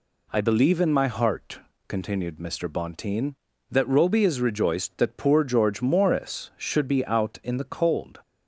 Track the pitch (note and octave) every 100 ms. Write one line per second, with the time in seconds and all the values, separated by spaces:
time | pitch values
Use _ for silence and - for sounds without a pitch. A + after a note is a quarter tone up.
0 | _ _ _ G#2+ G#2 A2+ C#3+ E3+ E3+ D3
1 | C3+ A2+ A#2 D2+ _ - _ _ _ G2
2 | F#2 G2+ F2 D2+ E2+ - E2+ E2 E2+ E2+
3 | G#2 G#2 C#3 C#3 _ _ _ B2+ A#2+ C3+
4 | F3+ A3 G3+ C3 B2 G#2 F2+ E2+ - -
5 | A#2+ - C#3 D3+ C#3+ B2 G#2+ G2+ B2+ F3
6 | G3 F#2 - - - _ - D#3 C3 C3+
7 | - A2+ G#2+ - A#2+ B2 - - E3+ C3
8 | B1+ - _ _